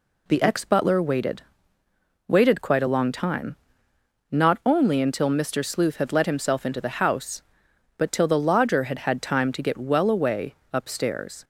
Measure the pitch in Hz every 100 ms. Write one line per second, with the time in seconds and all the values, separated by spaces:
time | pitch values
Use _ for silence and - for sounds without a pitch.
0 | _ _ _ 151 - - - 196 175 185
1 | 156 131 - - _ _ _ _ _ _
2 | _ _ - 175 247 220 - 135 131 131
3 | 127 - 180 139 - 143 _ _ _ _
4 | _ _ _ 143 160 175 254 330 240 139
5 | 135 - 143 143 151 143 139 - 170 -
6 | 139 151 160 143 - 135 135 131 120 -
7 | 175 123 - - _ _ _ _ _ -
8 | 160 - 165 151 151 196 254 147 131 131
9 | - 127 - 135 131 127 139 - 131 147
10 | 202 214 135 107 - _ _ 131 - -
11 | 123 76 50 -